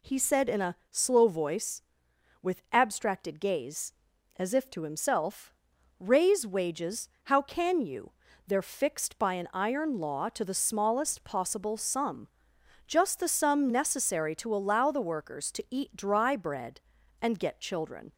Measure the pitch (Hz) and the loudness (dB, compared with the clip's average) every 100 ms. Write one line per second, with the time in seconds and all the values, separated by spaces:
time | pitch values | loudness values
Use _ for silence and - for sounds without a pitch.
0 | - 269 - 269 269 208 185 180 _ - | -4 -2 2 2 2 0 -2 -6 _ -4
1 | - 247 233 160 147 180 - - _ _ | 4 6 6 4 -2 -2 -4 -10 _ _
2 | _ _ _ _ 185 180 _ 233 254 - | _ _ _ _ -4 -4 _ 4 4 2
3 | 220 190 175 151 202 170 123 156 - _ | -2 -2 -6 -4 -2 0 -4 -8 -10 _
4 | _ _ _ - 185 262 262 - 156 156 | _ _ _ -6 0 0 0 -8 -6 -4
5 | - 214 165 - - _ _ _ _ _ | 0 2 0 -6 -20 _ _ _ _ _
6 | 185 262 370 403 214 190 175 170 170 226 | 4 6 6 4 2 -2 -2 -2 -6 -6
7 | - _ - 277 277 - 349 370 185 123 | -12 _ 2 2 2 -2 0 2 0 -6
8 | - _ _ - - 196 - - 285 - | -10 _ _ -20 -2 -2 -2 -2 -2 0
9 | - - 196 185 170 185 208 269 311 233 | -8 -2 -2 0 -4 -2 -2 0 -2 -2
10 | 151 139 196 - 196 190 - 220 214 247 | -2 -2 -4 -4 -4 0 0 2 2 2
11 | 302 - - 190 185 208 208 220 - 262 | -2 -6 -4 -4 -2 -4 -4 -4 -2 -2
12 | 277 135 - _ _ _ _ - - 330 | -2 -6 -14 _ _ _ _ -20 0 2
13 | 381 - 349 - 294 294 277 233 294 269 | 2 0 0 2 2 4 2 2 0 -2
14 | - 175 156 160 233 208 196 214 277 277 | 0 0 -2 -4 -2 -2 2 2 2 0
15 | 175 156 - 143 - - - 254 277 190 | -2 -4 -6 -10 -8 -8 -6 -6 -6 -6
16 | 202 208 240 277 160 139 120 - _ _ | 0 2 2 0 -4 -6 -8 -14 _ _
17 | _ _ 233 226 160 - - 180 156 87 | _ _ -2 0 -2 -4 -6 -4 -4 -8
18 | - | -14